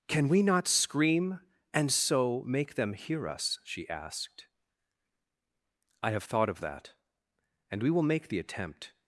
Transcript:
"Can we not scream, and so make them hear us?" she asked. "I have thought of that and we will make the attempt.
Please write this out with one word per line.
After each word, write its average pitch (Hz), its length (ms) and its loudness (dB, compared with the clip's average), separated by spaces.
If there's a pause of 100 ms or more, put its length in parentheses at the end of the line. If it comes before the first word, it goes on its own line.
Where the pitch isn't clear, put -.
"Can 147 200 2
we 180 140 6
not 196 260 4
scream, 165 720 2 (320)
and 147 180 2
so 127 540 2
make 135 300 -2
them 104 180 -2
hear 151 340 -6
us?" - 360 -4
she - 240 -10
asked. - 600 -10 (1500)
"I 110 100 0
have 107 120 -2
thought 110 280 0
of 92 120 -8
that 73 320 -10 (800)
and 104 120 -4
we 139 80 2
will 170 120 2
make 156 260 0
the 98 100 -2
attempt. - 540 -8 (140)